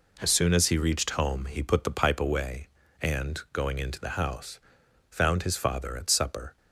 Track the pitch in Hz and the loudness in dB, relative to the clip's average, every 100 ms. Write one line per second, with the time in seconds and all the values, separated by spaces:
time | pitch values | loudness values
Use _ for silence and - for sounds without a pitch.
0 | _ - 92 - 87 87 - 80 80 76 | _ -6 0 4 6 6 4 4 2 0
1 | - - 73 65 67 71 71 - - - | -2 0 0 0 -4 -4 2 2 2 2
2 | 78 71 71 71 65 64 - _ _ _ | 2 2 0 0 -2 -10 -12 _ _ _
3 | 80 69 69 78 - - 69 67 65 - | -2 -2 -2 -6 -6 -4 -2 -2 -4 -6
4 | - - 80 - - - _ _ _ _ | -6 -4 -4 -4 -12 -16 _ _ _ _
5 | _ - 82 87 90 - - 65 67 62 | _ 0 2 2 -2 -2 -2 -2 -6 -8
6 | - - - - - _ _ | 0 0 0 -4 -12 _ _